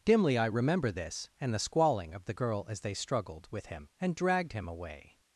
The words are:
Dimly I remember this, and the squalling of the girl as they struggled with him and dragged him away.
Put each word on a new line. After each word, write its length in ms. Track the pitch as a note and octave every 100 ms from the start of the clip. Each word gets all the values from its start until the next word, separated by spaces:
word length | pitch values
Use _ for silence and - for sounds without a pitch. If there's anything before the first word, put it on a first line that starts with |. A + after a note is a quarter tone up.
Dimly 340 | - A3 E3+ B2
I 100 | A2+
remember 440 | A2+ C3 F3+ B2
this, 380 | F2+ D#2+ - - _
and 140 | C3+
the 60 | G#2+
squalling 540 | - D#3+ D#3+ A2 D#2+
of 120 | F#2+
the 80 | -
girl 340 | G#2 A#2+ G#2 G2+
as 120 | G#2+
they 140 | G#2+
struggled 540 | G2 - B2+ F#2 D#2+ -
with 160 | G#2+ -
him 220 | D#2+ D2 _
and 140 | F#3
dragged 380 | E3 F3+ F#3 E3+
him 160 | A2+ F2
away. 480 | E2+ E2+ C#2+ - _ _